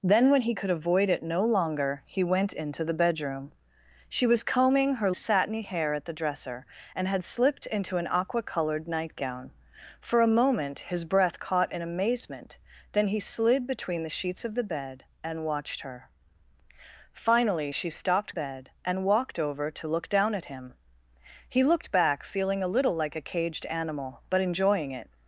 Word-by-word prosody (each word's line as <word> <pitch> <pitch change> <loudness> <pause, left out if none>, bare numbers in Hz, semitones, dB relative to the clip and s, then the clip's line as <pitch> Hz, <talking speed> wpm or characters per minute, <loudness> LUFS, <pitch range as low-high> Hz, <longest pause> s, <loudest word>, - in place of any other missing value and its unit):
Then 220 +8 +6
when 280 -1 +5
he 235 -1 -1
could 195 -1 -2
avoid 180 +4 +2
it 180 - +1
no 165 +5 -1
longer, 155 -10 0
he 190 - -1
went 185 +3 +1
into 155 +1 -4
the 165 +1 -3
bedroom. 145 -5 -1 0.6
She - - +1
was 235 -1 +6
combing 270 +2 +3
her 205 -6 0
satiny 215 +3 +2
hair 165 -7 -2
at 150 +1 -5
the 165 -2 -7
dresser 145 -5 -2 0.3
and 185 - -1
had 190 -1 -1
slipped 270 +8 +3
into 195 -4 -2
an 170 - -3
aqua 190 +6 -1
colored 155 -4 -3
nightgown. 145 -6 -5 0.5
For 235 0 +2
a 225 -1 +4
moment, 230 - +1
his 175 -2 -4
breath 185 +1 +2
caught 180 -1 0
in 175 - -5
amazement, 190 +9 -1 0.3
then 210 0 +3
he 210 +2 -1
slid 240 +5 +3
between 180 -10 -3
the 160 -1 -4
sheets 180 +2 +1
of 225 -1 -5
the 245 - 0
bed 135 -8 -7 0.2
and 160 0 -6
watched 150 -2 -3
her. 125 -3 -13 1.0
Finally 210 -11 +1
she 155 +4 -1
stopped 185 +5 +3
bed 135 -5 -7 0.2
and 185 +1 -1
walked 210 +4 +1
over 145 -1 -2
to 155 +1 -7
look 165 +1 -2
down 205 +2 +2
at 195 - -4
him. 130 -2 -12 0.8
He 260 +1 +3
looked 330 +3 +1
back, 170 -6 +3
feeling 195 0 -2
a 180 - -2
little 260 -7 +2
like 155 -1 -3
a 160 - -4
caged 165 +1 -4
animal 155 -5 -5
but 185 0 +3
enjoying 185 -4 +1
it. 130 - -10
180 Hz, 180 wpm, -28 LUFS, 155-210 Hz, 1.0 s, Then